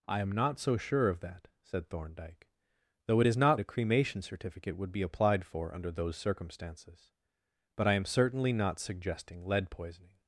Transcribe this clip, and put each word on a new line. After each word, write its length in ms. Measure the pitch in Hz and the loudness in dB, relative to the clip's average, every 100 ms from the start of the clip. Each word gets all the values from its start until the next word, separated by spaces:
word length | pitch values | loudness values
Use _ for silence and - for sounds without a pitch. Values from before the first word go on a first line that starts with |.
| - | -2
"I 120 | 101 | -2
am 120 | 98 | 0
not 280 | 101 139 143 | 2 0 0
so 180 | - 120 | 0 0
sure 320 | - 139 113 | 2 2 4
of 100 | 87 | 2
that," 280 | 92 92 - _ | -8 -12 -20 _
said 280 | _ 92 85 | _ -6 -4
Thorndyke; 580 | 85 80 80 80 85 _ _ _ _ _ _ - | -8 -8 -12 -14 -16 _ _ _ _ _ _ 2
"though 120 | 113 | 6
it 80 | |
is 120 | 120 113 | 6 6
not 240 | 139 139 | 4 4
a 40 | |
cremation 580 | 101 - 113 120 139 101 | 0 -2 2 2 2 -4
certificate 560 | - 92 95 92 98 92 | -8 -10 -10 -8 -8 -6
would 140 | 95 | -6
be 100 | 98 | -2
applied 440 | 90 - 104 101 90 | -4 4 4 4 0
for 280 | 82 82 | -6 -6
under 180 | 90 87 | -6 -8
those 240 | 87 85 80 | -4 -4 -2
circumstances. 960 | 104 98 85 - 85 85 - 87 _ _ _ _ _ _ _ - | -4 -4 -8 -10 -12 -12 -20 -20 _ _ _ _ _ _ _ 0
But 120 | 104 | 2
I 60 | |
am 120 | 101 95 | 2 2
certainly 480 | - 123 131 127 | 2 2 2 0
not 260 | 113 98 80 | 2 0 -2
suggesting 680 | - 90 87 - - 87 90 | -8 -6 -4 -6 -10 -12 0
lead 240 | 98 98 | 0 0
poisoning." 460 | - 85 85 90 _ | -8 -12 -12 -20 _